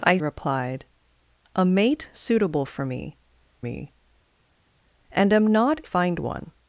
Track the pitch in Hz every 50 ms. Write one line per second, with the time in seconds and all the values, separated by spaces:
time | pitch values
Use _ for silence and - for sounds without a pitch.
0 | - 170 180 185 151 147 - - - 147 135 131 127 127 131 131 - _ _ _
1 | _ _ _ _ _ _ _ _ _ _ _ - 185 185 185 196 208 247 302 -
2 | - - - - - - 226 220 208 175 156 147 139 - - - 139 131 127 127
3 | - - - _ _ _ _ _ _ _ _ _ - 120 - - - - _ _
4 | _ _ _ _ _ _ _ _ _ _ _ _ _ _ _ _ _ _ _ _
5 | _ _ - 185 202 196 214 214 214 214 214 220 233 277 311 311 - - - 180
6 | 180 180 175 - 143 117 - 67 - 165 _ _ _